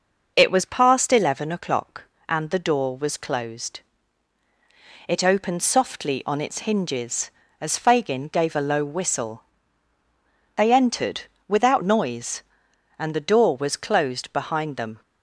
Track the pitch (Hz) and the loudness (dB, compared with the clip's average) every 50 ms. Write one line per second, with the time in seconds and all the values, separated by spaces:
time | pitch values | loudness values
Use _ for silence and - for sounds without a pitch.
0 | _ _ _ _ _ _ _ - 190 - - 185 - _ - - 254 254 262 254 | _ _ _ _ _ _ _ 4 4 4 4 0 0 _ 0 4 6 6 6 4
1 | - - 262 233 190 143 139 - 151 156 175 - - - 143 113 - _ _ - | 4 2 2 4 4 2 0 -2 -4 -6 -6 -8 -2 -2 -2 -2 -2 _ _ -20
2 | - _ _ _ _ - 165 160 156 156 196 185 170 170 151 139 135 131 127 131 | -20 _ _ _ _ -4 -4 -4 -2 -2 -4 -2 0 0 0 0 0 -2 -4 -4
3 | 147 147 - - - - 143 123 117 117 113 117 - - - - _ _ _ _ | -4 -4 -4 -6 -6 -4 -4 -4 -4 -6 -10 -10 -12 -12 -12 -14 _ _ _ _
4 | _ _ _ _ _ _ _ _ _ _ _ _ _ _ _ _ _ - - - | _ _ _ _ _ _ _ _ _ _ _ _ _ _ _ _ _ -20 -20 -16
5 | - - 170 - 180 185 196 202 - - 175 175 - - - 262 247 - - - | -4 -2 -2 2 4 4 2 2 0 -4 -4 -2 -2 2 2 2 2 2 -6 -8
6 | - 147 139 127 - - 143 147 147 - - - - 220 214 202 185 151 139 123 | -4 -4 -4 -4 -2 -4 -4 -4 -4 -6 -8 -6 -2 -2 0 0 0 -2 -4 -6
7 | 120 117 - - - - _ _ _ _ _ _ 151 156 - - - 247 240 247 | -6 -6 -6 -6 -6 -8 _ _ _ _ _ _ -6 -6 -6 2 4 4 4 4
8 | - - 139 127 139 151 - 180 165 165 - 151 143 143 147 147 147 143 147 180 | 2 -2 -6 -6 -6 -2 0 0 0 0 0 -2 -2 0 0 -2 -2 -2 -4 -4
9 | 180 - - - 120 110 110 117 _ _ _ _ _ _ _ _ _ _ _ _ | -4 -4 -4 -4 -6 -8 -10 -14 _ _ _ _ _ _ _ _ _ _ _ _
10 | _ _ _ _ _ _ _ _ _ _ _ - 214 226 240 262 254 240 - - | _ _ _ _ _ _ _ _ _ _ _ 0 4 4 6 4 4 2 0 -2
11 | 127 101 - - - _ _ _ _ - 196 214 233 254 277 254 175 190 214 226 | -4 -4 -4 -8 -16 _ _ _ _ -2 0 2 4 4 4 2 2 2 2 2
12 | 170 123 120 117 120 - - - _ _ _ _ _ _ _ _ _ _ _ - | 2 -2 -4 -8 -8 -10 -10 -10 _ _ _ _ _ _ _ _ _ _ _ -8
13 | 156 156 156 156 147 - 208 233 233 185 135 120 143 143 - - - - 214 190 | -8 -4 -4 -4 0 2 4 4 6 4 2 0 -4 -4 -4 -6 -4 0 2 2
14 | 156 131 127 123 - - - 143 135 - 165 156 156 156 135 123 117 110 110 107 | 2 0 -4 -8 -10 -6 -6 -6 -4 -2 -4 -4 -4 -4 -6 -6 -8 -8 -8 -14
15 | _ _ _ _ | _ _ _ _